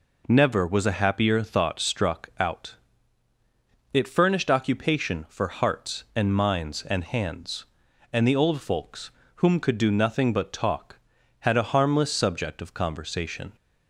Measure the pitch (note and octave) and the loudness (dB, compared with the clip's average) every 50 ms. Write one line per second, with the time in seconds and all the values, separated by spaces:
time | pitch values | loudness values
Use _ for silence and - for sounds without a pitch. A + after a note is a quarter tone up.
0 | _ _ _ _ _ - A#2 C3 D3 C#3 A2+ G2+ F2+ E2+ F#2+ G2+ G2 G#2+ F2 F2 | _ _ _ _ _ 4 6 6 6 4 4 0 0 2 0 2 2 0 0 2
1 | G2+ G2 G2 - A2 A2 A2 A2 A2 - - G2+ F2 D#2 - - - - - - | 0 0 2 2 2 2 2 2 0 0 0 0 0 0 -2 -4 -4 -4 -2 0
2 | G#2 F2 E2 - - - _ - F#2+ E2+ D#2+ _ - - - _ _ _ _ _ | 0 0 0 -4 -10 -20 _ -4 -2 -2 -2 _ -14 -20 -20 _ _ _ _ _
3 | _ _ _ _ _ _ _ _ _ _ _ _ _ _ _ _ _ _ - C3+ | _ _ _ _ _ _ _ _ _ _ _ _ _ _ _ _ _ _ 0 0
4 | A#2 - - - F3 F#3+ G3 F3+ - - C3+ C3 - - B2+ - - D#3+ D#3 D3 | 0 2 2 2 4 4 2 0 2 2 2 2 2 -2 -4 -2 0 -2 -2 0
5 | - - F2+ D#2+ D#2 _ - - G2+ F#2 - - B2+ A2 D#2+ - _ - - - | -2 -4 -6 -6 -6 _ -6 -6 -6 -6 -2 0 0 0 0 -4 _ -12 -12 -12
6 | - _ _ A#2 G#2 G2 G2 G2+ G2+ G#2 F#2+ F2 D#2+ D#2 - - - - G2 F#2 | -14 _ _ -2 0 2 2 2 2 0 0 -2 -4 -6 -10 -12 -6 -4 -4 -4
7 | E2+ - - A#2+ G#2 E2+ - - E2+ - - - - _ _ _ _ _ _ _ | -2 -4 -4 -4 -4 -4 -6 -10 -12 -12 -12 -12 -14 _ _ _ _ _ _ _
8 | _ _ - A#2+ A#2 B2 C#3 C3+ D3+ E3 D#3+ C3+ - - F#2+ D#2 - - - - | _ _ 0 2 2 4 4 2 2 0 0 -4 -4 -4 -4 -4 -4 -10 -18 -18
9 | - - _ _ _ _ _ - - F3 F3+ E3 - - A#2+ G#2 A2+ G#2+ G2+ G#2 | -18 -18 _ _ _ _ _ 2 2 2 2 2 0 -2 0 2 2 2 4 2
10 | G#2+ A2+ - - C3+ B2 G#2 G#2 F2+ - - - - G#2+ D#2+ C#2 - _ - _ | 0 0 0 0 0 0 0 -2 -4 -4 -6 -4 -2 -2 -2 -4 -8 _ -20 _
11 | _ _ _ _ _ _ _ _ - B2 A2+ A#2+ A2 - - C#3 C#3 C#3+ D3 D3 | _ _ _ _ _ _ _ _ 0 2 2 2 0 2 2 2 2 2 2 0
12 | D3 D3 - - A#2+ G2 E2+ - E2+ D#2 - - - - _ - F#2 E2 D#2 E2 | 0 -2 -2 -2 -2 -2 -2 -2 -8 -8 -8 -12 -16 -14 _ -4 -4 -4 -4 -8
13 | D#2+ - - F2+ E2+ D#2+ - - F2 F#2+ - _ _ _ _ _ _ | -10 -8 -6 -6 -6 -6 -8 -12 -12 -14 -14 _ _ _ _ _ _